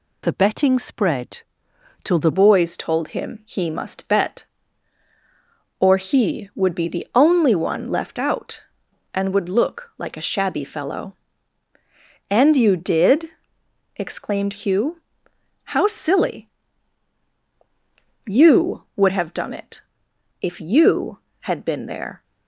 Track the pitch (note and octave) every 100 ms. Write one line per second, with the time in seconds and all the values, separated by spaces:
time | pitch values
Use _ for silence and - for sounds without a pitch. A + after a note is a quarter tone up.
0 | _ _ - - G3+ - C#4 B3+ - -
1 | F#3+ C3+ B2 - _ _ _ _ _ _
2 | - F3 E3 E3+ G3+ G3 E3+ - - D#3+
3 | - - - - - - E3+ D#3 - -
4 | - G#3 - - - _ _ _ _ _
5 | _ _ _ _ _ _ _ _ F#3+ F#3+
6 | - C4+ G3+ - G3 - F#3 F3 D#3+ F3
7 | - A#3+ D#4 F4 D4+ F#3 D#3+ - - E3+
8 | - - C#4 - - - _ _ _ _
9 | _ F#3 F#3+ F#3+ F3 G3 - - - -
10 | E3 - - - G3 D3+ C#3 D3+ C#3 -
11 | G3 _ _ _ _ _ _ _ _ _
12 | _ _ _ G#3 D4 D4 A3+ F3+ - E3
13 | F#3 D#4+ E4 _ _ _ _ _ _ -
14 | G3 - - G3+ G3+ - G3 F#3+ C4+ F4
15 | _ _ _ _ _ _ - C4 G4+ -
16 | - F#4 E3 - - _ _ _ _ _
17 | _ _ _ _ _ _ _ _ _ _
18 | _ _ - G3+ E4 A3 - - _ -
19 | G3 F#3+ D#3+ - - - _ - _ _
20 | _ _ _ _ F3 - D#3+ B3 D4+ D#3
21 | - G3+ _ _ - D#3+ - D3 - -
22 | B1+ F3+ _ _